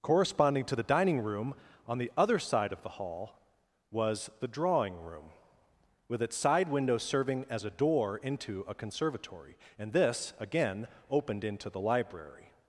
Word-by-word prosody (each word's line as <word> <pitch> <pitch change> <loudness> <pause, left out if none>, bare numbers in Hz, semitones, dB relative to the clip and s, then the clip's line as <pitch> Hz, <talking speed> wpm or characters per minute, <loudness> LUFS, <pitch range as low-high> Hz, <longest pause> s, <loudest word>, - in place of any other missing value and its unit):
Corresponding 150 -5 +4
to - - -2
the 115 - 0
dining 180 -5 +4
room 105 +5 -4 0.3
on 120 +1 -3
the 120 -1 -3
other - - +6
side - - +1
of - - -9
the - - -9
hall - - -9 0.5
was 110 0 -1
the 130 - -2
drawing 120 - +1
room, 80 -1 -14 0.8
with 120 0 -3
its 115 0 -2
side 165 +8 +4
window 130 -4 +2
serving 135 0 0
as 110 -3 -4
a 105 - -4
door 120 -3 +2
into 130 -8 -5
a - - -8
conservatory, 145 +9 -5 0.2
and 105 +1 -9
this - - +3
again 105 +5 -1 0.2
opened 115 -7 0
into 105 0 -5
the 95 - -9
library. 115 +4 -2
120 Hz, 160 wpm, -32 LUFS, 105-140 Hz, 0.8 s, other